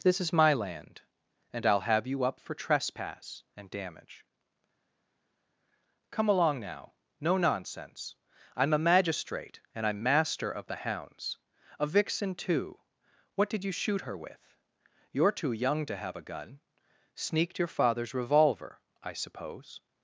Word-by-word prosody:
This 185 +1 +5
is 175 -3 -1
my 155 -2 +8
land 90 - -7 0.5
and 120 0 -5
I'll 100 -3 +5
have 110 +3 +2
you 135 0 -1
up 130 +1 0
for - - -8
trespass - - -2
and 100 -2 -14
damage. 95 -5 -10 1.9
Come 220 0 0
along 170 -9 +4
now, 100 -5 -10 0.3
no 170 +5 +3
nonsense! 160 - -2 0.4
I'm 135 +4 +3
a 150 - +6
magistrate 170 0 +2
and 110 -1 -4
I'm 105 +1 -1
Master 150 +5 +3
of - - -8
the - - -5
Hounds. - - -5 0.4
A 150 - +1
vixen, 200 +2 +1
too! 175 -5 -2 0.6
What 205 +1 +3
did 205 -2 -3
you 195 - -1
shoot 195 +2 -1
her 100 - -7
with? 80 - -15 0.6
You're 160 +9 +5
too 155 - -2
young 130 +7 0
to - - -4
have - - -7
a - - -8
gun. 135 +4 -11 0.6
Sneaked 165 +2 -1
your 175 -2 0
Father's 120 -2 +1
revolver, 135 - +3 0.2
I - - -7
suppose? - - -9
150 Hz, 145 wpm, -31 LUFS, 115-175 Hz, 1.9 s, my